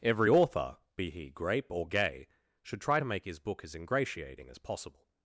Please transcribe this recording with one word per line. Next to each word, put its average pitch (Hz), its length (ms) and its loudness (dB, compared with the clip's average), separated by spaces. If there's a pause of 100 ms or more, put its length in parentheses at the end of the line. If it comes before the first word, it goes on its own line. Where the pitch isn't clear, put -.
Every 110 280 6
author, 117 500 4 (180)
be 90 140 -4
he 78 200 -12
grape 87 400 -2
or 87 180 -4
gay, 85 400 0 (340)
should - 180 -8
try 147 200 2
to 147 80 0
make 104 180 -4
his 82 160 -10
book - 240 -6
as 80 100 -14
ingratiating 80 760 -4
as - 80 -18
possible. - 500 -10 (160)